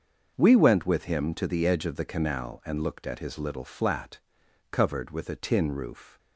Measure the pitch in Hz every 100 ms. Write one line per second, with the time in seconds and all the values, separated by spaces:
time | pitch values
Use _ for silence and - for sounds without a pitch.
0 | _ _ _ - 180 247 143 98 90 85
1 | - 80 76 82 85 85 85 87 82 76
2 | 78 82 78 67 60 55 - 76 78 -
3 | 67 60 71 - 73 69 65 - 110 73
4 | - - _ _ _ _ _ - 95 71
5 | 60 76 78 78 - 113 78 69 60 57
6 | - _ _